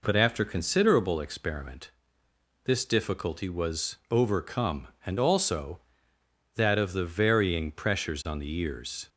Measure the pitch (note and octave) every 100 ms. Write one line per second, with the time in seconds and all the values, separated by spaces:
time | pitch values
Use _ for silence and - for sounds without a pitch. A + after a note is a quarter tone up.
0 | - G2+ A#2 - G#2 F2+ D#2+ F#3 G#3+ D3
1 | F#2 D#2+ D2 - E2+ D2+ C#2 B1+ - _
2 | _ _ _ _ _ _ - B2 - A2+
3 | - F#2 F2 D#2 F#2 F2 E2+ D#2+ - -
4 | _ A#2 A#2 F#2+ - - A2 D2 C2+ _
5 | - F#2+ C3+ F#3+ - D#2+ C#2+ F2 _ _
6 | _ _ _ _ _ - G#2+ G#2 G2 F#2+
7 | F2 E2 G#2+ A2+ F#2+ E2 D#2 - A2 G2
8 | - D2+ D#2+ D2+ C#2+ E2 E2 A#1+ - -
9 | -